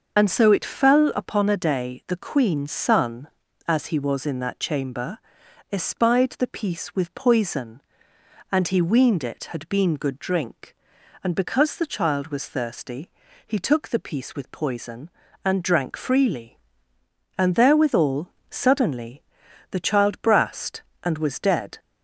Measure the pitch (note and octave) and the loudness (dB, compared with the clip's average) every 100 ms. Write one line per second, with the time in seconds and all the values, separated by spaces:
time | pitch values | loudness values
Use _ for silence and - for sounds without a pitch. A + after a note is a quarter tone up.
0 | _ G#3 G#3 - A3 G#3 - - C4+ D4 | _ 2 2 4 6 6 2 2 4 6
1 | D4+ - - G#3 G3+ G3+ E3 C3+ B2 B2+ | 4 0 -2 0 0 0 0 0 -4 -8
2 | - F3+ - C#4+ A#3 D3 C#3+ - - G#3 | -6 -6 -2 0 2 0 -4 -6 2 2
3 | A#2+ A#2 C#3+ _ _ _ - D#3 - D3+ | 2 -6 -14 _ _ _ -2 -2 0 -2
4 | C#3+ C#3 D3+ B2+ B2+ - - D3 C3+ B2 | 0 -2 -2 -4 -6 -6 -4 -4 -4 -6
5 | B2+ A3+ _ _ - - _ F#3+ - - | -8 -8 _ _ -20 -20 _ -6 -6 0
6 | A#3 A#3+ B3+ - B3+ - G3+ E3+ - - | 2 4 0 -2 -6 -4 -4 -4 -6 -4
7 | F3 - B3 A#3 G3 C#3 A2+ A#2 _ _ | -4 -2 2 2 0 -4 -8 -14 _ _
8 | _ _ _ - - F#3+ F3 F#3 E3+ A#3 | _ _ _ -20 -4 -2 0 0 2 4
9 | B3+ G3+ A#2+ - - D#3+ - G3 F#3 D3+ | 4 2 -4 -8 -10 -10 -4 0 0 0
10 | C#3+ C3 - F3+ B2 - - _ _ _ | -4 -4 -4 -2 -4 -12 -20 _ _ _
11 | _ - F3+ E3+ F3+ B3 D4 - E4 - | _ -6 -2 -2 -2 0 0 0 -6 -2
12 | E3+ C#3+ C#3+ C#3+ - C3+ A#2 - - B2 | -2 -2 -4 -8 -6 -6 -6 -8 -12 -10
13 | F3 _ _ - _ G#3 - D4+ - A#3 | -12 _ _ -20 _ -6 0 -2 0 -4
14 | - C#3+ - - - - D3 B2 - A#2 | -4 -8 -6 -10 -12 -4 -4 -4 -8 -14
15 | D#3+ _ _ _ F#3+ F#3+ F3 E3 C3 - | -14 _ _ _ -2 0 2 0 0 -8
16 | - C4 C4 C3 A2+ _ _ _ _ _ | 0 2 2 0 -10 _ _ _ _ _
17 | _ _ _ - F#3 F3+ B3+ D4+ D#4 G3 | _ _ _ 0 2 4 4 6 4 4
18 | D3 C3+ F3 _ _ - B3+ C#4 G#3 B2 | 2 0 -6 _ _ -2 0 2 0 -2
19 | A#2 B2+ _ _ _ - _ F#3 - G#3 | -10 -14 _ _ _ -20 _ -6 0 2
20 | G3+ G3 - G3 A2 - - - _ _ | 2 0 2 4 2 -6 -14 -14 _ _
21 | F3 D#3 D#3 - G3 D3+ G2+ - _ _ | -4 -2 -4 -2 0 0 -4 -16 _ _